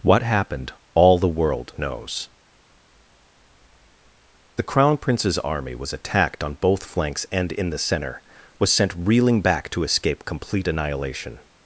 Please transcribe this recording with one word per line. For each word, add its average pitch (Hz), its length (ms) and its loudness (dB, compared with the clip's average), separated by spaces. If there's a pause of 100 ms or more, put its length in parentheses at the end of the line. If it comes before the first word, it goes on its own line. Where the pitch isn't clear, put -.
What 101 200 6
happened 98 480 -2 (220)
all 90 260 8
the 92 80 2
world 78 500 -2
knows. 64 500 -8 (2250)
The - 80 -2
Crown 143 340 4
Prince's 117 400 0
army 67 380 -6
was 65 180 -8
attacked - 500 -2
on 73 160 -6
both 95 240 2
flanks 73 480 -4
and 90 200 -2
in 90 180 -2
the 78 80 -4
center, 71 440 -4 (380)
was 101 120 2
sent 98 260 2
reeling 117 440 4
back 85 300 0
to 87 120 -2
escape - 420 -4
complete 90 420 -4
annihilation. 73 720 -4 (260)